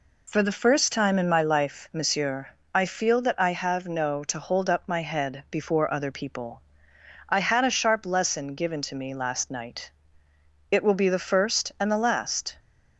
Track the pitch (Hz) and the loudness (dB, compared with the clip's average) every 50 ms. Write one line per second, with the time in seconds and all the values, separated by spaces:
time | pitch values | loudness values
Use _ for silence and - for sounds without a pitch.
0 | _ _ _ _ _ - - 214 202 202 196 - - 233 269 302 - - - 226 | _ _ _ _ _ -2 0 2 2 2 -2 2 4 4 4 4 2 0 0 2
1 | 208 196 190 190 180 175 165 165 156 156 156 147 147 143 - - - - - 160 | 2 2 2 2 2 2 2 2 4 4 4 2 2 0 -4 -12 -18 -10 -6 -4
2 | 147 - - 151 147 139 135 135 135 - - _ _ _ - 190 190 180 - - | -2 0 0 0 -2 -2 -4 -6 -8 -14 -20 _ _ _ 0 0 0 0 -4 -2
3 | 226 226 233 247 247 247 - - 190 180 180 170 185 180 180 180 185 180 165 165 | 2 2 2 4 2 0 0 2 0 0 0 -2 -2 -2 -2 -2 -4 -4 -2 0
4 | 156 147 143 147 147 - - 160 - - 185 190 190 190 175 175 - - 175 170 | 0 0 -2 -4 -4 -6 -8 -8 -2 0 0 0 2 2 0 0 0 -2 -4 -4
5 | 160 147 160 151 139 135 131 139 - _ - 160 - - 170 156 156 - 151 143 | -2 -4 -2 -2 -2 -2 -6 -10 -12 _ -6 -6 -2 0 2 2 2 2 0 -4
6 | 143 139 - - 143 131 _ 127 120 117 - - _ _ _ _ - - _ - | -4 -6 -6 -8 -10 -8 _ -10 -10 -10 -12 -16 _ _ _ _ -20 -20 _ -20
7 | - - - - - - 185 196 180 180 226 240 262 254 - - - 226 220 214 | -20 -20 -20 -20 -4 -2 -2 0 2 2 2 4 2 2 0 2 2 2 2 2
8 | - 185 180 185 180 - - 160 139 139 139 139 170 170 165 147 139 - 139 135 | 0 0 0 0 0 0 -2 -4 -6 -8 -4 -4 -2 -2 -2 -4 -6 -6 -8 -8
9 | 131 131 135 135 127 123 131 - - _ 135 123 117 120 - - - - _ _ | -8 -8 -6 -4 -4 -4 -4 -4 -6 _ -6 -10 -10 -10 -12 -14 -14 -14 _ _
10 | _ _ _ - _ _ _ _ _ _ _ _ _ _ 196 196 - 214 196 185 | _ _ _ -20 _ _ _ _ _ _ _ _ _ _ 0 4 4 4 4 4
11 | 196 185 180 180 - - 196 185 196 233 - - - - - _ 202 208 214 214 | 4 2 2 0 0 2 2 2 2 2 0 -2 -4 -4 -4 _ 0 0 0 2
12 | 226 240 202 127 107 - - - - - - - _ _ _ _ _ _ _ | 2 2 0 0 -2 -4 -6 -6 -6 -8 -14 -14 _ _ _ _ _ _ _